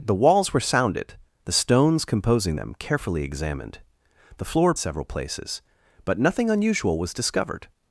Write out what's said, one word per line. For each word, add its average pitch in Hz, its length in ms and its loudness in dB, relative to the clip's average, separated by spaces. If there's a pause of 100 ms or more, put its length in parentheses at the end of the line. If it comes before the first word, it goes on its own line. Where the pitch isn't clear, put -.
The 107 120 2
walls 165 360 4
were - 160 0
sounded, 127 460 0 (320)
the - 60 -6
stones 151 540 4
composing 107 520 0
them 58 240 -8
carefully 85 460 -2
examined, 69 540 -6 (580)
the - 80 -6
floor 170 300 2
several 73 300 -4
places, - 560 -8 (420)
but 95 160 -2
nothing 220 300 2
unusual 208 500 0
was 90 140 -4
discovered. - 540 -4 (220)